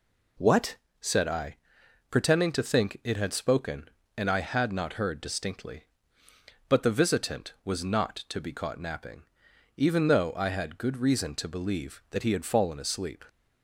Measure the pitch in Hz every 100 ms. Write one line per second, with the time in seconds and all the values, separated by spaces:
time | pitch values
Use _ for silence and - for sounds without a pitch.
0 | _ _ _ _ 95 208 - - _ _
1 | - 104 82 80 78 - _ _ _ _
2 | _ 131 - 160 175 143 - 131 101 -
3 | 117 104 110 - - 131 - 73 - _
4 | _ - 98 95 92 123 120 95 82 -
5 | 101 76 82 - 98 - - 62 _ _
6 | _ _ _ _ - _ _ - - 110
7 | - 123 - 67 - _ 95 92 92 107
8 | 92 - - 95 82 71 78 55 85 80
9 | - 53 _ _ _ _ _ - 147 165
10 | 156 131 85 - 95 95 82 - 120 131
11 | 131 127 82 71 85 90 92 92 69 -
12 | _ 98 117 95 - 117 92 73 67 -
13 | 90 - - _ _ _